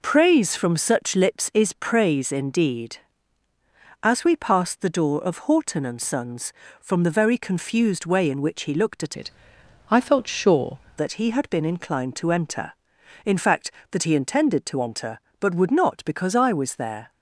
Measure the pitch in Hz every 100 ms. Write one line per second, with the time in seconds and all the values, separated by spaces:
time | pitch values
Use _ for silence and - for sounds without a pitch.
0 | - 294 349 330 185 - 180 165 - 220
1 | - 190 185 - - 214 214 - - 233
2 | 196 143 127 139 139 175 156 117 117 -
3 | _ _ _ _ _ _ _ _ - -
4 | 214 240 339 339 - 190 175 - 190 175
5 | 151 147 185 - - 311 - 165 131 120
6 | - 139 123 120 - _ - - - 180
7 | 175 160 214 247 - 180 - 226 226 185
8 | 165 185 165 135 147 - - 151 180 -
9 | 160 - - _ - - - _ _ 233
10 | - 277 - - 202 156 - 139 - -
11 | 151 - 226 240 - 175 156 175 - 143
12 | 127 - 165 175 156 - - - _ _
13 | _ - 214 190 214 165 - - _ 185
14 | 165 151 131 285 311 156 - 139 120 110
15 | 113 110 _ _ 202 175 180 302 370 -
16 | - - 185 233 254 170 131 - 113 107
17 | - _